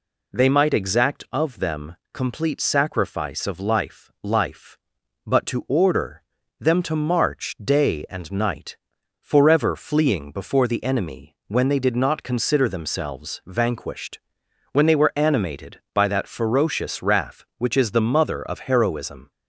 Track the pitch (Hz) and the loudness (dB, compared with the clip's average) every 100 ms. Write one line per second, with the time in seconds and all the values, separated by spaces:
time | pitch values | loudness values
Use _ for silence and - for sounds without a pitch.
0 | _ _ _ - 131 143 151 131 92 107 | _ _ _ 2 4 6 4 2 2 2
1 | 127 - - 131 156 120 90 76 76 87 | 0 -2 -6 -2 -2 -2 -4 -4 -8 -14
2 | _ - 127 - 160 - - 143 151 - | _ -4 -4 -2 -4 -2 0 0 0 0
3 | 95 - 73 71 - 87 101 110 73 - | -2 -2 -6 -6 -6 -4 0 0 0 -12
4 | _ _ 104 110 80 - - - _ _ | _ _ -2 0 0 -6 -20 -20 _ _
5 | _ _ - 127 - 120 - 147 185 113 | _ _ 0 0 0 -6 0 2 2 2
6 | 65 76 _ _ _ _ 120 175 175 160 | -2 -10 _ _ _ _ 2 2 0 -2
7 | 151 175 92 71 - - 107 143 135 78 | 0 2 0 -2 -12 -8 0 2 2 0
8 | - 92 82 98 104 73 - - _ _ | -6 -10 -6 -2 -2 -4 -12 -20 _ _
9 | _ _ _ 147 147 160 110 78 - 151 | _ _ _ 4 6 4 2 -4 -2 0
10 | 151 90 73 73 - 135 123 117 127 135 | 2 0 -4 -10 -2 0 2 0 0 -2
11 | 85 67 69 _ _ 110 135 143 127 120 | -2 -8 -16 _ _ 0 2 2 0 0
12 | 135 151 - 123 - 147 123 87 80 - | -2 -2 -4 -4 0 0 0 -2 -6 -6
13 | 76 65 78 - - 90 120 120 - - | -6 -8 -12 -14 -6 -2 -2 -2 -8 -10
14 | - - _ _ _ _ _ 135 156 151 | -12 -16 _ _ _ _ _ 2 4 4
15 | 151 - 151 135 90 71 69 - _ - | 2 2 2 2 -2 -6 -12 -18 _ 0
16 | 101 98 - - 113 127 156 - 78 - | 0 0 -4 -4 0 2 0 -2 -6 -2
17 | 95 104 67 - _ _ 120 135 113 113 | 2 2 0 -14 _ _ 0 2 0 -2
18 | 113 147 131 71 - 87 - 127 104 76 | 0 0 0 -4 -6 -8 0 2 2 -2
19 | 71 69 67 _ | -8 -14 -20 _